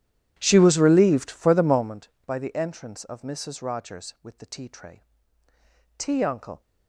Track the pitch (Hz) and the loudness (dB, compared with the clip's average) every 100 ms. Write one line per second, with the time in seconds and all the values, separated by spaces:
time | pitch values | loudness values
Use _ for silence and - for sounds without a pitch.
0 | _ _ _ _ - 196 180 160 156 170 | _ _ _ _ 2 6 6 6 4 6
1 | 196 143 - - 165 170 165 131 110 107 | 4 2 -2 -2 0 2 2 0 -2 -14
2 | - _ - 131 135 - 165 160 120 101 | -20 _ -10 -8 -6 -8 -8 -10 -18 -18
3 | - 117 127 143 - 139 127 120 - 90 | -16 -14 -12 -12 -12 -12 -10 -10 -12 -18
4 | - _ 117 _ - - 123 - 85 87 | -18 _ -20 _ -20 -18 -18 -18 -20 -20
5 | _ _ _ _ _ _ _ _ _ _ | _ _ _ _ _ _ _ _ _ _
6 | - 277 180 120 - 85 _ _ | -6 -2 -2 -4 -12 -18 _ _